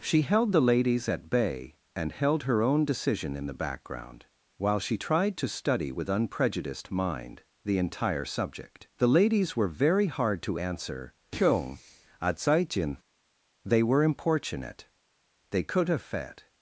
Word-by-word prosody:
She 155 -1 +3
held 215 - +3
the 165 -5 +6
ladies 120 -1 +3
at - - -3
bay, 95 - -1 0.2
and 80 -2 -4
held 145 0 +1
her 120 -5 +2
own 145 +6 +3
decision 120 - -2
in 70 0 -6
the 70 - -6
background, - - -8 0.3
while 105 +1 +1
she 110 +4 -1
tried 175 - +1
to - - -2
study 70 - -1
with 65 - -6
unprejudiced 105 +3 -2
mind, 85 -10 -4 0.2
the 100 -2 0
entire 90 -2 -1
subject. - - -7
The 125 - +4
ladies 195 - +4
were 110 -4 +2
very 160 - +3
hard 115 - -1
to - - -3
answer; 85 -8 -6 2.5
they 115 -1 +4
were 135 +6 +4
importunate. 155 - -1 0.6
they - - 0
could 180 -2 0
have 165 - +1
fed - - -8
120 Hz, 140 wpm, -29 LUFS, -, 2.5 s, the